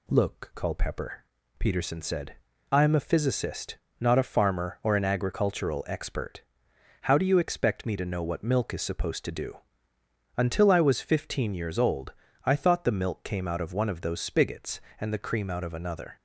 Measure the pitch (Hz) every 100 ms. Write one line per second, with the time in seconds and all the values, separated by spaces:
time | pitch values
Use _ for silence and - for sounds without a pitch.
0 | - 131 92 _ - - 87 78 80 -
1 | 78 - _ _ _ _ - 90 - 82
2 | - 76 71 - _ _ _ 139 151 151
3 | - 165 147 - 80 - - - _ _
4 | 120 123 127 - 101 92 90 - 110 104
5 | 98 98 95 - 101 - 90 73 - 92
6 | - 76 53 - _ _ _ _ _ _
7 | - 147 185 185 165 - 117 - 117 98
8 | 90 90 82 85 110 127 - 82 - -
9 | 85 - - 80 69 - _ _ _ _
10 | _ _ _ - 123 - 208 180 147 123
11 | - 156 - - 110 92 85 87 120 73
12 | 67 - _ _ - 143 180 175 - 101
13 | 92 - - 98 92 85 85 92 110 82
14 | 85 85 - - 131 - - - - -
15 | 110 107 - 113 98 87 87 82 87 78
16 | 65 -